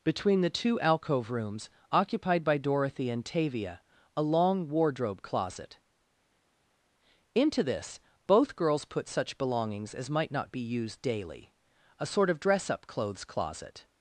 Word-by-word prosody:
Between 190 +4 +3
the 175 - +3
two 235 +7 +1
alcove 155 -6 +2
rooms, 110 -3 -5 0.2
occupied 185 -4 +3
by 155 -2 +4
Dorothy 140 -2 0
and 120 -1 -4
Tavia, 120 - -3 0.3
a 150 - +1
long 170 +2 +3
wardrobe 135 - 0
closet. - - -5 1.6
Into 280 +6 +4
this - - -5 0.3
both 235 +8 +6
girls 150 -5 +1
put - - -5
such - - -3
belongings 110 -5 -2
as 130 +3 -8
might 155 +1 0
not - - -3
be 130 - -6
used 115 -3 -5
daily 105 - -5 0.5
a - - -2
sort 195 -3 +3
of 160 - -1
"dress 195 0 +2
up" - - -3
clothes' 100 -2 -5
closet. - - -7
150 Hz, 145 wpm, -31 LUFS, 120-175 Hz, 1.6 s, both